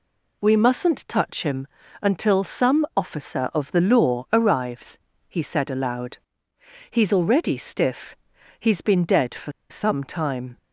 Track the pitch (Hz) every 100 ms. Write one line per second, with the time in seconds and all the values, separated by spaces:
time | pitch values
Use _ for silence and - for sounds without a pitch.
0 | _ _ _ _ 208 214 233 254 349 302
1 | - 208 160 - 156 135 135 _ - -
2 | 202 190 220 190 190 - 254 294 302 -
3 | 180 143 - 139 127 151 139 175 185 247
4 | 147 123 - 226 226 139 123 120 - -
5 | _ _ _ - 147 156 139 131 131 123
6 | 123 - _ _ _ _ _ - - 233
7 | 202 190 170 269 233 127 - - 143 -
8 | - - _ _ - _ 226 190 - 185
9 | 170 185 127 - - - _ - 214 143
10 | 139 - 151 127 123 120 _